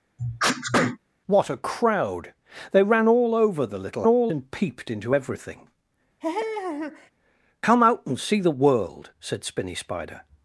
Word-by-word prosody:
What 200 0 +3
a - - -4
crowd! 195 - -2 0.4
They 195 0 +6
ran 225 +2 +4
all 235 0 +4
over 210 - +2
the 100 -4 -9
little 95 - -4
all 235 -2 +4
and 135 -4 -6
peeped 200 - -6
into 120 +5 -1
everything. 140 -1 -5 1.9
"Come 230 +2 +5
out 230 +1 +4
and 130 -4 -4
see 210 0 0
the 170 -7 +1
world," 135 -2 +1
said - - -8
Spinny 90 -2 -6
Spider. - - -9
195 Hz, 130 wpm, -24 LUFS, -, 1.9 s, They